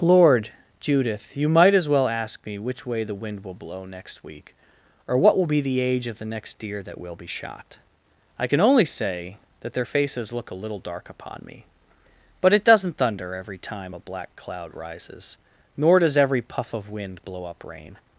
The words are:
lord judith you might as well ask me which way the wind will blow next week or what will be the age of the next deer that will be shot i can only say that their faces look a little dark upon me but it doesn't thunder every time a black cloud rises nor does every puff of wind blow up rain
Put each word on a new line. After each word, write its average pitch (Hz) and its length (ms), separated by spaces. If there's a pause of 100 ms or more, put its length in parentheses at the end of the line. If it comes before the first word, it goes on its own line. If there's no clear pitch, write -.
lord 165 480 (300)
judith 131 580
you 143 100
might 170 280
as 170 120
well 139 200
ask 113 360
me 104 140
which 120 300
way 113 160
the 104 100
wind 104 300
will 95 100
blow 90 320
next 92 380
week - 320 (520)
or - 80
what 156 220
will 185 80
be 151 160
the 131 180
age 127 280
of 113 100
the 113 80
next 110 320
deer 104 240
that 95 180
will 87 160
be 82 120
shot - 500 (640)
i 127 80
can 143 160
only 240 240
say 92 540 (200)
that 120 140
their 127 100
faces 123 520
look 120 180
a 92 100
little 107 180
dark 87 300
upon - 380
me - 180 (800)
but 185 100
it 208 120
doesn't 190 340
thunder 95 340
every 92 240
time 92 380
a 87 80
black 92 340
cloud 87 400
rises - 640 (400)
nor 170 240
does 151 160
every 135 240
puff - 320
of 104 160
wind 101 340
blow 92 220
up 85 180
rain 82 340 (220)